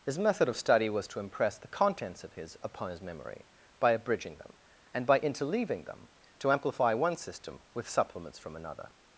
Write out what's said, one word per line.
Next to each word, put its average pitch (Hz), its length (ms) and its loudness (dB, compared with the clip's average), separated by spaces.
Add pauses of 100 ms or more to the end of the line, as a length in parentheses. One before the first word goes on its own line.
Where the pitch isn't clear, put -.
His 139 120 -2
method 185 320 4
of 113 80 -2
study 113 320 6
was 104 200 -2
to - 100 -6
impress 104 400 -2
the - 80 -18
contents 185 560 0
of - 100 -14
his 85 300 -12
upon 104 260 -6
his 90 120 -10
memory 82 440 -12 (340)
by 123 120 6
abridging 110 460 0
them, - 160 -20 (400)
and 127 120 -2
by 139 140 8
interleaving 147 640 -2
them, - 240 -14 (300)
to 139 120 2
amplify 135 440 2
one 160 240 2
system - 440 -12 (120)
with 117 160 -8
supplements 87 500 -2
from 80 160 -12
another. 80 360 -10 (260)